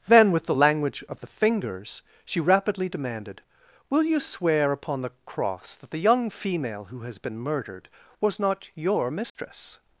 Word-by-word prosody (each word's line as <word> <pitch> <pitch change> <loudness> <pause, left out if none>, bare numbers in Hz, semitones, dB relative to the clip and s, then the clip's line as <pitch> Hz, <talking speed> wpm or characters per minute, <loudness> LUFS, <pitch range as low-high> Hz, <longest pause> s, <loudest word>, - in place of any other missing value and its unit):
Then, 225 -2 +10
with 165 -2 +1
the - - +1
language 145 +1 +4
of - - -9
the - - -13
fingers, 195 - -1 0.2
she - - -2
rapidly 190 +2 +3
demanded 110 - -7 0.5
"Will 295 +3 +4
you 315 -1 +2
swear 155 - +1
upon 140 -1 -4
the 125 - -5
cross 95 -1 -4
that - - -21
the 155 - -4
young 230 +5 +4
female 145 - -4
who 120 +5 -12
has 120 -2 -9
been 110 +2 -7
murdered, 120 -8 -5 0.3
was 210 -1 +1
not 195 -1 -1
your 165 -6 0
mistress?" 235 - -5
160 Hz, 170 wpm, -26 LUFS, 125-205 Hz, 0.5 s, Then